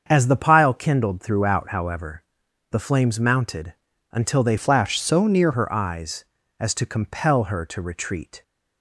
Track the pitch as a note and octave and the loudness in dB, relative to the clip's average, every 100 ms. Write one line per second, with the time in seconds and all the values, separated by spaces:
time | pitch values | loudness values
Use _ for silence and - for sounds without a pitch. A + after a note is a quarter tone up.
0 | _ D3+ B2 C3+ D#3 D#3+ D3 A#2+ - C#3 | _ 4 4 2 6 6 6 2 -2 0
1 | A2 F#2 - G2+ G2+ F#2+ - G2 F2 E2+ | 0 -4 -2 0 2 0 -2 -6 -6 -6
2 | D#2+ D#2 _ _ _ _ _ A2+ - C3+ | -10 -14 _ _ _ _ _ -6 -2 0
3 | B2+ A2 A#2+ C3 A#2+ E2 D#2+ - _ _ | 0 0 0 0 -2 -8 -12 -16 _ _
4 | _ A2+ A2+ C#3+ A#2 A2 - C3+ G#2 - | _ -4 0 0 2 0 2 2 2 -4
5 | - D#3+ A3 F#3+ E3+ B2 G#2+ G#2+ F#2+ E2+ | 0 2 2 2 2 0 -2 -2 -4 -6
6 | D#2+ - _ _ _ _ A2 - A#2+ A2+ | -10 -12 _ _ _ _ -6 -4 -4 -4
7 | G#2 - - C3+ F#2 F#2+ E2+ - F2 E2+ | -6 -2 0 0 0 -6 -6 -8 -10 -10
8 | - F2 - - _ _ _ _ | -8 -8 -10 -20 _ _ _ _